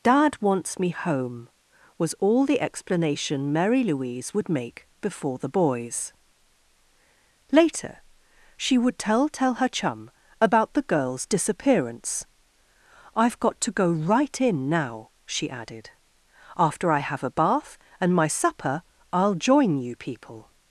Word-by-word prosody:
"Dad 280 +3 +5
wants 195 -4 0
me 180 -1 +1
home," 130 -8 -4 0.5
was 165 -2 -1
all 235 +8 +3
the 285 -4 +3
explanation 150 -5 -2
Mary 215 +11 +3
Louise 130 - -4
would 210 0 -2
make 125 -8 -5
before 155 -10 -5
the 140 +1 -7
boys. 130 -9 -1 1.4
Later, 315 +2 +3 0.6
she 260 -3 +3
would 250 +1 +1
tell 230 +8 +2
tell 260 -4 0
her 255 +1 +1
chum 110 - -4 0.3
about 225 0 +4
the 295 - +2
girl's 135 - -2
disappearance. 205 - 0 0.9
"I've 230 0 +2
got 225 - -1
to 235 - +1
go 190 -6 +2
right 215 - +1
in 165 - +1
now," 125 -10 -2 0.2
she 155 -3 -3
added. 115 -3 -13 0.7
"After - - +2
I - - +4
have - - -5
a - - -2
bath - - 0 0.2
and 185 -1 +2
my 165 -3 +4
supper, 155 - -1 0.3
I'll 195 +3 +3
join 255 - +4
you 120 -2 -7
people." 115 -4 -14
175 Hz, 135 wpm, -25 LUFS, -, 1.4 s, Dad